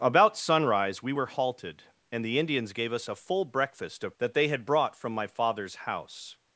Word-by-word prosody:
About 215 +1 +8
sunrise 115 - +2
we 130 +2 -2
were 140 -2 0
halted, 125 -2 -4 0.3
and 115 -1 -4
the 120 +6 +2
Indians 135 -10 0
gave 115 +3 -2
us 120 - -4
a - - -3
full 190 +1 -2
breakfast 135 -1 -3
of - - -6
that 120 - -2
they 145 - +6
had 145 -5 -2
brought 150 +4 +2
from 120 - -7
my 110 -1 -3
father's 105 -2 -2 0.2
house. - - -8
125 Hz, 200 wpm, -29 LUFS, 115-145 Hz, 0.3 s, About